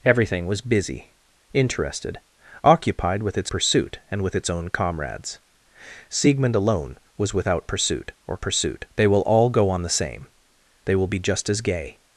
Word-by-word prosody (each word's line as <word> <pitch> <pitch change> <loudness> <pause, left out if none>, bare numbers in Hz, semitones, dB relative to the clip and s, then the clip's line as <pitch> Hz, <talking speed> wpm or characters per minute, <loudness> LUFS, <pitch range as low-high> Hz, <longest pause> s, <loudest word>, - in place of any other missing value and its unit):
Everything 110 -8 +3
was 100 +1 -2
busy, 100 - -2 0.4
interested, 130 -3 -1 0.4
occupied 90 +4 +4
with 100 -3 -4
its - - -3
pursuit - - +1
and 100 0 -4
with 95 - -3
its - - -1
own 85 0 -4
comrades. 85 - -4 0.7
Siegmund 135 -5 +3
alone 95 -10 0 0.2
was 105 +1 -2
without 90 -2 -1
pursuit - - -1
or - - -7
pursuit. - - -1
"They 105 - +5
will 100 0 +5
all 110 +4 +4
go 105 -5 +4
on 90 -2 -2
the 85 - -6
same; - - -1 0.6
they 95 - +2
will 95 0 +1
be 100 +1 -3
just 95 +2 -1
as 105 0 +1
gay. 90 -7 -4
100 Hz, 165 wpm, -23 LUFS, 90-110 Hz, 0.7 s, They